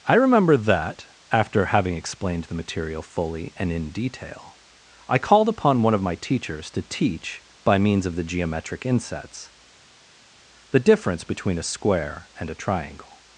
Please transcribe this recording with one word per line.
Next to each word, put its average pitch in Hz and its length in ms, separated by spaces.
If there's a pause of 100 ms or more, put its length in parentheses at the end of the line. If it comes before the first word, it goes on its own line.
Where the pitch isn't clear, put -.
I 147 100
remember 214 420
that, 101 480 (260)
after 110 340
having 92 280
explained 85 520
the 87 100
material 80 480
fully 82 520
and 90 160
in 80 200
detail, - 680 (500)
I 127 120
called 214 280
upon 139 360
one 110 100
of 101 80
my 90 140
teachers 85 560
to 98 100
teach, - 640 (200)
by 101 140
means 98 300
of 85 80
the 87 80
geometric 82 600
insets, 110 680 (1200)
the 139 80
difference 127 460
between 92 340
a 82 40
square 80 760
and 82 100
a 78 60
triangle. 73 680 (160)